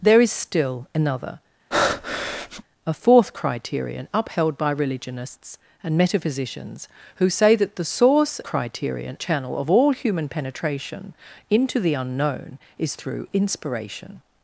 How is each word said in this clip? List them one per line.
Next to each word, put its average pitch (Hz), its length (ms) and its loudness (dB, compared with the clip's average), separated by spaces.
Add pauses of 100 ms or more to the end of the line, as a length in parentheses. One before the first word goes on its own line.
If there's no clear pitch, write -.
There 214 180 8
is 233 100 4
still 131 640 -4
another, 147 460 -2 (1400)
a 160 80 0
fourth 240 400 6
criterion 127 800 -6
upheld 165 440 -2
by 151 140 0
religionists 131 880 -6 (240)
and 156 160 -2
metaphysicians 135 920 -2 (280)
who 190 120 2
say 214 260 6
that 202 220 -2
the 170 80 -4
source 285 580 2
criterion 127 760 -6
channel 135 360 -4
of 139 140 -4
all 262 220 6
human 175 380 -2
penetration 139 840 -6 (340)
into 247 320 2
the 170 140 2
unknown 131 640 -2 (220)
is 156 160 -4
through 123 380 -8
inspiration. 127 880 -4 (220)